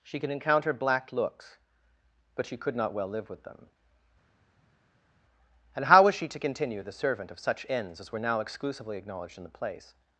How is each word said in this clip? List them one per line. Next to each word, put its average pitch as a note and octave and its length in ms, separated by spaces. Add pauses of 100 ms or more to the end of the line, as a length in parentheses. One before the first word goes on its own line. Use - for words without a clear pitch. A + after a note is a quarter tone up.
She - 160
could C#3 120
encounter D3+ 420
black C3 380
looks, - 460 (760)
but B2+ 100
she B2+ 120
could B2+ 180
not A2 180
well G2 140
live G#2 220
with F#2+ 140
them; - 260 (2000)
and C3+ 100
how F#3 180
was G3+ 100
she D#3+ 140
to C#3+ 120
continue B2+ 440
the G2+ 80
servant G#2 400
of F2+ 80
such - 280
ends G#2 320
as F#2+ 120
were A2+ 60
now A2+ 240
exclusively A2 560
acknowledged F#2 420
in F2+ 60
the E2+ 120
place? - 380 (260)